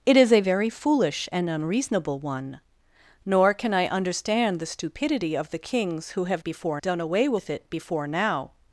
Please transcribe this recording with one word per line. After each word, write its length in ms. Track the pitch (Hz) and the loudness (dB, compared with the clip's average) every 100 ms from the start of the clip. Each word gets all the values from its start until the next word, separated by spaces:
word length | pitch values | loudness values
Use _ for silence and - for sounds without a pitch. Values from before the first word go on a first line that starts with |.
It 120 | - 269 | 6 6
is 160 | 247 | 8
a 80 | 226 | 6
very 300 | 185 185 226 | 4 0 -2
foolish 600 | - 294 294 160 - - | -2 0 2 2 -2 -6
and 180 | 180 170 | -4 -2
unreasonable 680 | 160 160 220 262 202 156 139 | -2 -2 -2 0 -2 -2 -6
one. 400 | 147 131 135 135 _ _ _ _ _ _ | -6 -8 -8 -14 _ _ _ _ _ _
Nor 280 | 196 190 190 | 0 4 4
can 220 | 202 240 | 4 0
I 140 | 190 180 | 0 0
understand 680 | 190 185 175 - 220 226 175 | 0 -2 -4 0 0 2 -2
the 80 | 160 | -6
stupidity 680 | - 165 - 285 277 170 151 | -8 -8 -4 -2 -2 -2 -4
of 140 | 156 | -4
the 80 | 160 | -8
kings 520 | - 247 190 160 - | -4 -2 -2 -4 -6
who 140 | - | -6
have 200 | 180 175 | -2 -2
before 380 | 165 156 170 147 | -4 -6 -4 -4
done 180 | 185 175 | -4 -4
away 280 | 165 185 285 | -2 0 2
with 200 | 214 - | 0 -4
it 220 | 147 _ | -10 _
before 380 | 165 - 160 143 | -10 -4 -4 -2
now. 420 | 160 214 151 139 _ _ | -2 -2 -2 -6 _ _